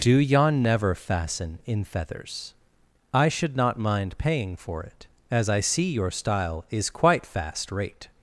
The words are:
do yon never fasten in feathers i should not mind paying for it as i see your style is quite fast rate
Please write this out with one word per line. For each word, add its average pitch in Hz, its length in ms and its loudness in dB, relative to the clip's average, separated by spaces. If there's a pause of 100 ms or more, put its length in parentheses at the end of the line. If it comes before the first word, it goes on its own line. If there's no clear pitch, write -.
do 123 160 6
yon 143 460 4
never 107 320 2
fasten 85 720 -4
in 107 160 -2
feathers - 680 -8 (600)
i 143 160 4
should 151 260 -4
not 123 240 0
mind 104 400 -2
paying 120 380 -2
for 82 260 -8
it - 260 -16 (220)
as 117 200 2
i 101 100 2
see 170 320 0
your 104 180 0
style 90 640 -2
is 107 180 -2
quite - 360 4
fast - 460 -8
rate - 380 -6 (140)